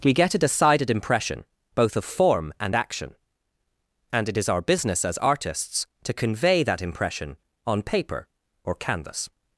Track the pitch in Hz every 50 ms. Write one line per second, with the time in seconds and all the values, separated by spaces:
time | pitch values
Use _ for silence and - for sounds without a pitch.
0 | - 139 131 165 170 185 - 190 160 135 - - 165 151 147 151 139 117 117 107
1 | - - 127 110 - - - 57 - _ _ _ _ _ _ - 120 107 - 110
2 | - - - - 185 180 120 87 78 76 - _ 107 98 98 117 - _ - -
3 | - 67 - _ _ _ _ _ _ _ _ _ _ _ _ _ _ _ _ _
4 | _ _ - 117 107 110 104 110 98 - 95 90 87 - 180 170 - 113 87 -
5 | - 90 85 - - 135 143 - - 87 76 - - - - - - _ _ _
6 | _ - 120 - 123 113 107 110 156 180 185 175 143 113 92 85 90 87 82 -
7 | 104 82 - - 82 73 69 _ _ _ _ _ _ 117 107 104 104 - - 202
8 | - - - 64 - _ _ _ _ _ _ _ _ - 87 _ - - 113 87
9 | 73 - - - - - _ _ _ _ _